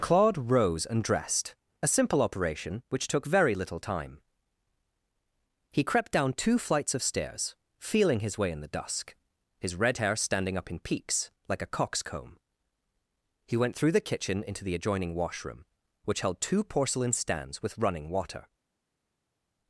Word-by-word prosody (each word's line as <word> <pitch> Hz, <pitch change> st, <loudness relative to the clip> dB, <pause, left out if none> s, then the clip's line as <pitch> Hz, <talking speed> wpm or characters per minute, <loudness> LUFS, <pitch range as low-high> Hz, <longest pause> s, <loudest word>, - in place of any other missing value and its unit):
Claude 175 Hz, -, +5 dB
rose 85 Hz, -11 st, +4 dB
and 115 Hz, -1 st, 0 dB
dressed, -, -, +1 dB, 0.3 s
a -, -, +2 dB
simple -, -, +5 dB
operation 105 Hz, +5 st, -3 dB
which 130 Hz, 0 st, -1 dB
took 150 Hz, 0 st, 0 dB
very 190 Hz, -, +5 dB
little 95 Hz, -3 st, -5 dB
time. 75 Hz, -9 st, -6 dB, 1.5 s
He 145 Hz, -, +2 dB
crept 235 Hz, -2 st, +2 dB
down 135 Hz, -2 st, +3 dB
two 225 Hz, -, +3 dB
flights 235 Hz, -, +1 dB
of -, -, -2 dB
stairs, -, -, -1 dB, 0.2 s
feeling 200 Hz, -, +3 dB
his 105 Hz, -3 st, -3 dB
way 100 Hz, -4 st, 0 dB
in 75 Hz, -2 st, -9 dB
the 75 Hz, -, -10 dB
dusk, -, -, -4 dB, 0.5 s
his 90 Hz, -2 st, -4 dB
red 120 Hz, +6 st, +2 dB
hair 105 Hz, -3 st, +2 dB
standing 95 Hz, -3 st, 0 dB
up 90 Hz, -, -6 dB
in 85 Hz, -, -7 dB
peaks, -, -, -1 dB, 0.2 s
like -, -, -2 dB
a -, -, -8 dB
cock's -, -, 0 dB
comb. -, -, -10 dB, 1.1 s
He 120 Hz, -, -1 dB
went 125 Hz, 0 st, +1 dB
through 150 Hz, +1 st, +3 dB
the 215 Hz, -, +2 dB
kitchen 100 Hz, +2 st, -2 dB
into 100 Hz, 0 st, -8 dB
the 90 Hz, -3 st, -3 dB
adjoining 90 Hz, -1 st, -2 dB
washroom, 85 Hz, -1 st, -5 dB, 0.4 s
which -, -, -1 dB
held 90 Hz, -2 st, -2 dB
two 200 Hz, +3 st, +2 dB
porcelain 130 Hz, -, 0 dB
stands 70 Hz, -, -1 dB
with -, -, -5 dB
running 80 Hz, -2 st, -1 dB
water. 95 Hz, -3 st, -5 dB
105 Hz, 160 wpm, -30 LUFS, 90-135 Hz, 1.5 s, Claude